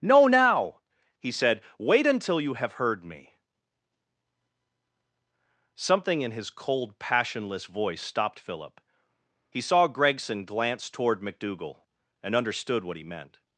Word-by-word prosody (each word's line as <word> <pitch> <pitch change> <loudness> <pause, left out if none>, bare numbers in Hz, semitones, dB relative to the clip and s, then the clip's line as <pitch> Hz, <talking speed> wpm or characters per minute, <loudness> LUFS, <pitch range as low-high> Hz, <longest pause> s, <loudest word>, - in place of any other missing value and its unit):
"No 275 +2 +9
now," 255 -1 +5 0.4
he - - -5
said. - - +2 0.2
"Wait 300 - +4
until 210 - +2
you 140 -3 -4
have - - -4
heard 115 -8 -2
me." 75 -6 -18 2.4
Something 185 -4 +1
in 120 -3 -4
his 110 -2 -9
cold, 125 -6 -5
passionless 115 -6 -2
voice 95 -3 -5
stopped - - -3
Philip. - - -13 0.7
He 125 - -5
saw 175 +5 +5
Gregson 130 -7 0
glance 115 +5 -3
toward 115 -5 -1
MacDougall, 100 -1 -9 0.4
and 100 +4 -3
understood 120 0 -1
what 90 -1 -9
he 80 - -14
meant. 80 -4 -15
120 Hz, 130 wpm, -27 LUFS, 100-145 Hz, 2.4 s, No